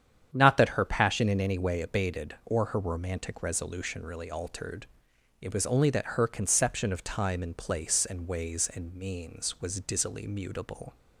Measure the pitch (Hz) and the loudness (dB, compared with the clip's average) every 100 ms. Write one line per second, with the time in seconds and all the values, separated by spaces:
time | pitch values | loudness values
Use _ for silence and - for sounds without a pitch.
0 | _ _ _ 127 135 - 113 - 98 - | _ _ _ 8 8 10 6 6 0 4
1 | 104 - 110 98 95 92 90 87 80 101 | 4 4 2 4 2 2 0 0 0 0
2 | 92 80 76 - - 113 104 107 95 82 | 0 -2 -10 -12 0 0 2 0 0 -2
3 | 90 90 - - 85 82 82 87 - 92 | -2 -4 -6 -6 -4 -2 -4 -6 -6 -8
4 | 82 85 85 80 85 - 80 - - - | -8 -8 -8 -6 -6 -8 -8 -8 -14 -20
5 | _ _ _ _ 98 101 - 127 151 113 | _ _ _ _ -4 -2 2 4 4 2
6 | - - 117 - - - 127 - 110 92 | -2 0 0 0 2 2 2 0 -2 -2
7 | - - 98 90 85 82 - 85 80 - | -4 -2 0 0 -4 -6 -4 -4 0 0
8 | - 90 85 85 82 85 - - 85 90 | 0 -4 -4 -4 -2 -2 -2 -2 -10 -8
9 | 95 87 82 - - - 90 98 - 95 | -6 -6 -8 -8 -8 -6 -6 -6 -4 -2
10 | - 101 104 101 90 98 - - - - | -2 -4 -6 -6 -6 -6 -8 -10 -12 -16
11 | _ _ | _ _